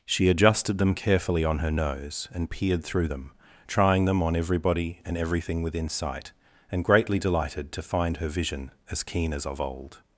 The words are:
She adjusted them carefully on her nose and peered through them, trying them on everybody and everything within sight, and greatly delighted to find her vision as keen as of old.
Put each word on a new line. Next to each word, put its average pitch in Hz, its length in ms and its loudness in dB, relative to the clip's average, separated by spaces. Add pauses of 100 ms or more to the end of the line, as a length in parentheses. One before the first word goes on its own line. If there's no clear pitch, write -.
She - 240 2
adjusted 101 480 4
them 95 180 2
carefully 87 500 0
on 78 140 0
her 78 140 -2
nose 73 600 -4
and 85 180 -6
peered 90 340 -2
through 85 260 -2
them, 69 260 -8 (340)
trying 95 380 4
them 95 180 4
on 82 140 2
everybody 85 680 0
and 85 120 -4
everything 82 460 -2
within 80 260 -4
sight, 67 440 -6 (380)
and 90 140 -2
greatly 101 340 4
delighted 80 540 -2
to 80 100 -8
find 85 360 -2
her 80 100 -4
vision 76 420 -4 (200)
as - 120 -6
keen 82 300 -2
as 71 140 -6
of 69 140 -8
old. 67 420 -8 (160)